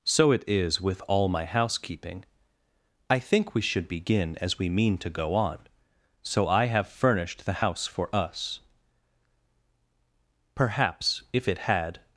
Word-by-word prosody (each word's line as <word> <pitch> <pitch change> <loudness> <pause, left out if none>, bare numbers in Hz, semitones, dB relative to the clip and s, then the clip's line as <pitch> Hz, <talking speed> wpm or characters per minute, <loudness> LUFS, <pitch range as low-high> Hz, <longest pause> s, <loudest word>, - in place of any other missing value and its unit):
So 155 -2 +6
it 120 - +2
is 90 -5 +1
with 95 0 -2
all 100 0 +3
my 80 -3 -2
housekeeping. 115 +4 -3 0.8
I 130 - +5
think 205 +11 +1
we 115 - +1
should 95 -4 -1
begin 85 -1 -1
as 90 0 -1
we 95 -2 -2
mean 100 +2 +2
to 85 - -6
go 80 +3 -3
on, 105 -7 0 0.6
so - - 0
I 120 - +4
have 105 -5 +1
furnished 100 -10 0
the - - -3
house - - 0
for - - -5
us. - - -3 1.9
Perhaps - - +1
if 125 -1 -1
it 95 -2 +1
had 85 -5 0
100 Hz, 150 wpm, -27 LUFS, 85-115 Hz, 1.9 s, So